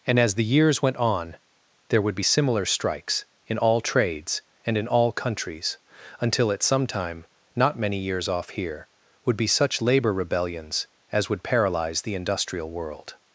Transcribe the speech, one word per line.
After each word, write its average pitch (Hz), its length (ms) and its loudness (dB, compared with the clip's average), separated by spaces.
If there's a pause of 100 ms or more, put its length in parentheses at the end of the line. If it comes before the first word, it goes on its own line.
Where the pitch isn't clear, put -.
And 123 140 4
as 113 160 4
the 113 80 0
years 143 380 4
went 131 160 0
on 92 400 -2 (520)
there 113 120 4
would 101 140 0
be 98 80 -4
similar 117 440 2
strikes - 600 -2 (220)
in 110 100 -2
all 113 240 4
trades 85 640 -2 (220)
and 113 100 0
in 107 120 0
all 117 240 4
countries, - 680 -6 (420)
until 117 320 2
at 98 120 -2
some 135 240 2
time 85 380 -6 (280)
not 127 240 2
many 101 200 0
years 95 300 -2
off 90 220 -2
here 80 380 -6 (360)
would 120 120 0
be 113 100 0
such - 340 0
labor 120 320 2
rebellions 87 760 -4 (240)
as 104 180 0
would 98 140 -2
paralyze 87 580 0
the 104 140 -6
industrial 90 540 -4
world. 80 460 -10 (200)